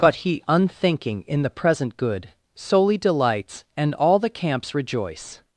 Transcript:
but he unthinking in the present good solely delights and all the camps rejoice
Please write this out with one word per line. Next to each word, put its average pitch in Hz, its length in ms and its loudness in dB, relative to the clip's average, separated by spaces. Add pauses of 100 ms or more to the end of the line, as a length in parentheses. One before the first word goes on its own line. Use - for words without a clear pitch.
but - 240 2
he 175 220 -2
unthinking 165 760 0
in 143 160 -2
the 135 80 -2
present 151 480 0
good 107 320 -4 (240)
solely 196 420 2
delights 135 680 0 (120)
and 147 180 0
all 175 240 4
the 220 120 0
camps 143 440 -4
rejoice 117 720 -6 (140)